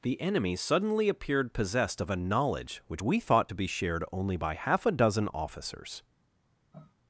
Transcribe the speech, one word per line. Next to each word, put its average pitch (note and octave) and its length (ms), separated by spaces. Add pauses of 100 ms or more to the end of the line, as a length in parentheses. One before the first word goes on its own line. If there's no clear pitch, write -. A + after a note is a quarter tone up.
The B2+ 160
enemy C#3 360
suddenly G#3+ 540
appeared C#3 440
possessed G#2+ 480
of E2+ 80
a G2 60
knowledge F2+ 720
which - 160
we G#3+ 180
thought A#2 320
to G2+ 60
be F#2+ 120
shared E2+ 460
only F#2+ 240
by D#2+ 180
half C#3+ 340
a A3+ 60
dozen A2 360
officers. - 760 (1040)